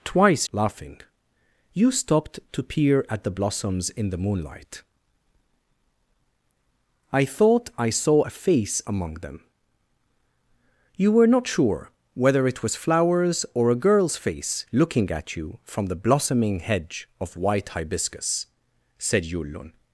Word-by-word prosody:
"Twice," 185 - +4
laughing, 105 0 -4 0.7
"you 240 +8 +3
stopped 160 - 0
to 140 - -6
peer 140 -2 +2
at 110 -2 -6
the 105 - -3
blossoms 100 -1 -3
in 105 -1 -5
the 95 - -6
moonlight." 90 -6 -6 2.3
"I 135 +1 +4
thought 215 - +3
I 115 -1 0
saw 150 +7 +4
a - - -5
face 125 - 0
among 85 -6 -5
them." 80 - -15 1.5
"You 200 +2 +3
were 230 0 +7
not 250 +1 +4
sure - - -1 0.2
whether 135 +1 +3
it 125 -2 -5
was 110 - -1
flowers 170 +1 +2
or 120 -1 +2
a 120 0 +1
girl's 195 -5 +4
face 75 -4 -4
looking 120 - +1
at 80 -2 -7
you 85 +7 -10
from 105 -3 -5
the 90 - -5
blossoming 120 - +1
hedge 85 -1 -5
of - - -9
white 100 +2 -1
hibiscus," 80 -2 -3 0.5
said - - 0
Yulun. 80 -3 -9
120 Hz, 130 wpm, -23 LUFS, -, 2.3 s, were